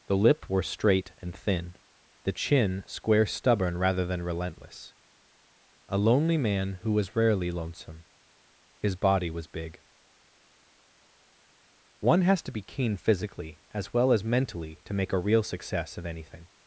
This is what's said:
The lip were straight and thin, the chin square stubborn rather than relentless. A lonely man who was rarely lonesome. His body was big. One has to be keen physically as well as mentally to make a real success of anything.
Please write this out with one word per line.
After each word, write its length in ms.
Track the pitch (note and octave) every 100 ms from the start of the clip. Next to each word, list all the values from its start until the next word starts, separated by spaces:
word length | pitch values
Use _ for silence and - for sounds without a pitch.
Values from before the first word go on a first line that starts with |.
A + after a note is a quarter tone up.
| -
The 100 | G2
lip 340 | A2 C#3+ -
were 140 | F#2+
straight 500 | - - G#2+ F#2+ - -
and 160 | F2
thin, 420 | - - F2+ F2 - _ _ _ _
the 100 | -
chin 500 | - - C#3+ G2+ F#2 -
square 380 | - - G#2+
stubborn 520 | G#2+ - C3 A2 F2+ F2
rather 280 | F#2 F#2
than 180 | F2+ F2
relentless. 720 | F2 E2+ F2+ E2 - - - _ _ _ _ _ _ _ _ _ -
A 100 | G2+
lonely 400 | G#2+ B2+ E3 D#3+
man 420 | A#2 G2+ F#2+ F#2
who 100 | A2
was 220 | G#2+ G2
rarely 360 | A#2 A2+ G2+ F2
lonesome. 540 | F2 E2 E2 - D#2+ - _ _ _ _ _ _ _
His 180 | G#2
body 360 | F#2 G2 G2 E2+
was 160 | E2 D#2
big. 340 | E2 D#2+ D#2 _ _ _ _ _ _ _ _ _ _ _ _ _ _ _ _ _ _ _ _ _ _
One 220 | G#2+ F3
has 200 | F3+ F#3+
to 80 | -
be 100 | A2+
keen 340 | - - A#2+ G2+
physically 680 | - F#2+ G2+ - D#2+ D#2 _
as 200 | G#2 F#2+
well 200 | A#2+ C3
as 120 | A2+
mentally 580 | G#2+ B2 C3 F2 D#2 D#2
to 100 | -
make 180 | G2 F#2+
a 60 | F#2
real 240 | F#2+ A2
success 560 | G#2+ F2+ - F2+ E2 -
of 80 | E2+
anything. 420 | E2 D#2 F2 E2+ _